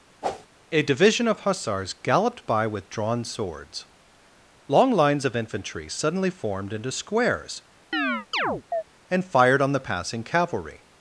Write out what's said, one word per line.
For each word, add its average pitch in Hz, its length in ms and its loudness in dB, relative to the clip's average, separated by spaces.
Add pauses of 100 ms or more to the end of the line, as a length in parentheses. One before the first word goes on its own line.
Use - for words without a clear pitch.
(680)
A 156 120 2
division 185 460 4
of 208 120 0
hussars 98 540 -2
galloped 180 520 0
by 113 200 2
with 104 240 -6
drawn 113 340 -2
swords: 82 640 -8 (800)
long 214 240 6
lines 147 320 4
of 127 100 0
infantry 104 540 -6
suddenly 185 420 -2
formed 101 440 -4
into 110 180 -6
squares, 202 720 -2 (1500)
and 185 140 0
fired 131 380 4
on 139 100 2
the 139 80 0
passing 113 420 -6
cavalry. 107 600 -4 (160)